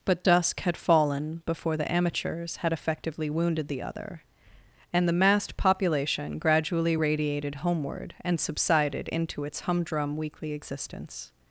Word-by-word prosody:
But 180 -2 +1
dusk 175 -1 +4
had 175 -2 0
fallen 155 0 +2
before 165 -1 -1
the 155 +1 -2
amateurs 170 -1 -1
had 165 -1 -1
effectively 160 -1 -3
wounded 160 -1 0
the 135 -3 -4
other, 205 -6 -9 0.7
and 175 0 +3
the 170 - +3
massed 195 +3 +4
population 150 - +1
gradually 165 - +2
radiated 150 -2 0
homeward 160 -2 -3
and 175 -2 -1
subsided 155 -1 +1
into 165 -3 -3
its 145 - -6
humdrum 155 -4 -1
weekly 155 0 -6
existence. 145 -2 -8
160 Hz, 135 wpm, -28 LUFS, 150-175 Hz, 0.7 s, dusk